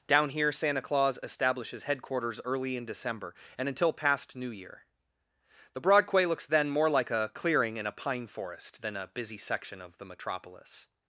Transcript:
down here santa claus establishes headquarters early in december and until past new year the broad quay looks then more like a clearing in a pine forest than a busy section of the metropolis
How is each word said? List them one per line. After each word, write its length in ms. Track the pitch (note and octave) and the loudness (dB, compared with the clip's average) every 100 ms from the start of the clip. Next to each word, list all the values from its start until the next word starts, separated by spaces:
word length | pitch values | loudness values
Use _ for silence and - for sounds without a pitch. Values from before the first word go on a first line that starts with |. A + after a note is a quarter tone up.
| - | 6
down 220 | C#3+ D3 | 4 4
here 220 | D3 D3+ | 0 0
santa 300 | C#3+ D#3 C#3 | 2 0 0
claus 380 | B2+ C#3+ C#3 B2+ | 0 2 2 0
establishes 600 | - - C3 C3 A2+ A2+ | -10 0 0 0 -6 -8
headquarters 580 | - C#3+ - C3 A#2 A2 | -4 -4 -2 -2 -2 -4
early 320 | B2 C3 C3 | -4 -2 -2
in 100 | B2+ | -4
december 480 | A#2 G#2 B2 A2+ F#2 - - - | -6 -6 -6 -6 -8 -12 -16 -6
and 120 | C3+ | -4
until 240 | C3 E3+ | 2 0
past 420 | - D3 C#3 - | 2 2 2 -2
new 140 | C3 B2+ | -8 -8
year 360 | G#2 F2+ - _ _ _ _ _ _ _ - - | -8 -12 -18 _ _ _ _ _ _ _ -20 -12
the 80 | C3 | -2
broad 240 | D#3+ G3+ | 6 6
quay 200 | G3+ F#3+ | 8 2
looks 200 | F3+ E3 | 4 0
then 240 | - D3+ D3 | 2 2 4
more 200 | C#3+ D#3 | 2 4
like 200 | C#3+ B2 | 4 2
a 220 | A2+ G#2+ | 0 0
clearing 440 | - E3+ D3+ A2+ A2 | -2 2 4 2 0
in 100 | G#2 | -6
a 60 | |
pine 340 | - C#3+ B2 A#2 | -4 -4 -4 -6
forest 560 | - F#2+ E2+ - - | -8 -8 -8 -14 -8
than 140 | A2 G#2 | -8 -6
a 100 | F#2 | -8
busy 320 | A#2+ A2 A2 | -8 -8 -10
section 420 | - G#2+ - G2 | -4 -6 -6 -14
of 180 | F2+ _ | -14 _
the 60 | |
metropolis 840 | G2 F2+ G#2+ F#2 F2+ F2+ - - - _ | -14 -10 -6 -6 -10 -18 -18 -18 -20 _